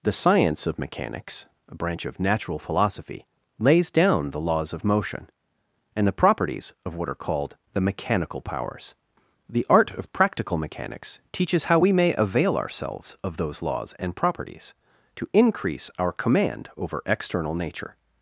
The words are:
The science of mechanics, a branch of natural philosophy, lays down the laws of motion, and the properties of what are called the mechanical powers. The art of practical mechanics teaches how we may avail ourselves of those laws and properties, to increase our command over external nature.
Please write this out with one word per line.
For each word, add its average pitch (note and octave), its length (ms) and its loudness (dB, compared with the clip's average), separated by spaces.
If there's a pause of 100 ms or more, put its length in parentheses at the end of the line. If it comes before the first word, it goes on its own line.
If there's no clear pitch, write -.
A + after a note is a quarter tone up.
The G#2+ 80 2
science C3 540 4
of E2 140 -2
mechanics, - 640 -8 (240)
a C#3 60 -14
branch E2+ 320 -4
of C#2+ 160 -8
natural F#2+ 360 0
philosophy, E2+ 680 -2 (320)
lays D#3 340 4
down C3 400 2
the D2 80 -4
laws D#2+ 320 0
of E2 140 -8
motion, G#2 440 0 (640)
and G#2 140 2
the F#2+ 140 0
properties F2+ 520 0 (120)
of E2 100 -8
what E2+ 140 -4
are C#2 140 -10
called C#2+ 340 -4 (160)
the G2 80 0
mechanical F#2+ 580 -2
powers. - 560 -8 (540)
The A#2 200 0
art G3+ 220 6
of - 220 -10
practical - 440 0
mechanics - 600 -8 (140)
teaches F3 320 0
how E3+ 140 6
we F#3+ 140 6
may F3 220 4
avail G#2+ 440 2
ourselves - 680 -8
of E2+ 140 -4
those D#2 260 -4
laws B1 340 -4
and F2+ 180 -4
properties, - 600 -4 (400)
to - 180 -6
increase G3 640 2
our F2+ 140 0
command A#2 680 0
over E2 300 -4
external E2 480 0
nature. - 400 -6 (260)